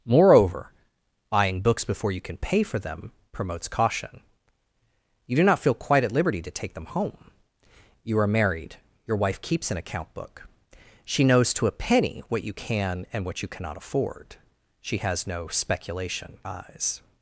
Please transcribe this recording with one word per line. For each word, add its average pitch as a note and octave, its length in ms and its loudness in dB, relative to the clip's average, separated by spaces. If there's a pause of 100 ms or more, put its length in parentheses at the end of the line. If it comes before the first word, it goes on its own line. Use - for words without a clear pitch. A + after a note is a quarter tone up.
Moreover, A#2+ 640 6 (580)
buying F#2+ 320 0
books A#2 220 2
before G2+ 280 -2
you F#2 100 -6
can - 140 -12
pay - 280 0
for - 160 -4
them E2+ 320 -10 (200)
promotes F2 360 -6
caution. - 540 -2 (1040)
You A#2+ 80 -2
do D#3 80 6
not F#3 160 4
feel C3 160 4
quite C#3+ 280 2
at G#2+ 80 -2
liberty B2+ 300 0
to D#2+ 80 -10
take - 240 -8
them D#2 140 -12
home. - 420 -8 (720)
You A2 140 -2
are G#2 100 2
married. G2+ 500 0 (280)
Your A2+ 100 -2
wife G2 260 0
keeps - 280 -4
an F#2+ 80 -2
account - 380 -8
book. - 320 -14 (580)
She - 180 0
knows B2+ 300 6
to - 140 0
a G2 40 2
penny G#3+ 580 0
what A2+ 140 -2
you A2 80 -8
can F#2+ 640 -4
and G2+ 120 -4
what - 180 -6
you G2 40 -8
cannot E2 300 -10
afford. - 600 -6 (440)
She - 160 -6
has F#2 300 -4
no E2+ 200 -8
"speculation" - 960 -6
eyes. - 600 -10 (180)